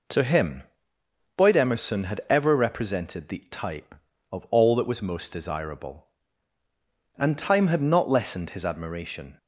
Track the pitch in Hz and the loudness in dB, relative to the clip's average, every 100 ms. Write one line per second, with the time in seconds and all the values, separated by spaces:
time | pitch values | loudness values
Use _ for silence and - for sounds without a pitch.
0 | _ - 123 160 87 67 - _ _ _ | _ -2 2 2 0 -6 -16 _ _ _
1 | _ _ _ - 196 185 127 117 - 101 | _ _ _ 4 4 6 2 0 0 -2
2 | 92 104 - 143 147 143 117 - 107 95 | -4 -6 0 2 4 2 2 -2 -4 -4
3 | 85 90 76 95 _ - 98 76 _ - | -4 -10 -8 -10 _ -8 -6 -8 _ -20
4 | _ _ _ 92 - 117 113 120 113 120 | _ _ _ -12 0 4 6 4 0 -4
5 | 98 87 - 85 80 78 78 73 69 76 | -4 -6 -6 -8 -6 -6 -6 -10 -12 -14
6 | _ _ _ _ _ _ _ _ _ _ | _ _ _ _ _ _ _ _ _ _
7 | _ - 143 151 - 202 190 165 143 175 | _ -2 0 0 2 2 4 2 4 2
8 | - 127 104 92 85 95 87 85 82 85 | 4 2 2 -4 -6 -6 -6 -6 -8 -8
9 | 85 - 71 - | -8 -12 -14 -18